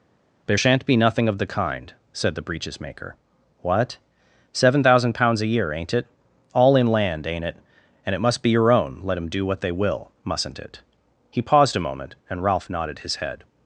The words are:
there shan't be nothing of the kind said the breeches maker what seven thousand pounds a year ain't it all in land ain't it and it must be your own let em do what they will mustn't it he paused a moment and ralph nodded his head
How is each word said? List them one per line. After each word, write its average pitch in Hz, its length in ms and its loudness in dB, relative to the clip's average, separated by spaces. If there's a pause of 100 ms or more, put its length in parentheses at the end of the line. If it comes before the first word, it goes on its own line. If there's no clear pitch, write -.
(460)
there 104 120 2
shan't 127 300 2
be 131 100 2
nothing 113 320 2
of 101 100 -2
the 101 80 -2
kind 69 480 -6 (180)
said 90 220 -4
the 80 80 -8
breeches 78 380 -10
maker - 360 -14 (440)
what 98 400 -2 (520)
seven 131 300 4
thousand 123 320 4
pounds 117 260 0
a 110 60 -2
year 110 260 0
ain't 82 220 -6
it 120 140 -2 (440)
all 131 240 6
in 123 120 4
land 92 400 0
ain't 82 160 -6
it 85 140 -8 (460)
and 101 120 -2
it 87 60 -4
must 120 200 0
be 117 80 2
your 113 220 4
own 80 320 0
let 92 140 -2
em 85 120 -6
do 98 160 -4
what 95 160 -4
they 92 80 -4
will 90 400 -4 (140)
mustn't 78 340 -6
it - 240 -18 (480)
he 120 140 -4
paused 143 320 4
a 87 120 -2
moment 67 280 -10 (120)
and 90 140 -6
ralph 95 280 -2
nodded 80 280 -6
his - 200 -10
head 67 260 -10 (220)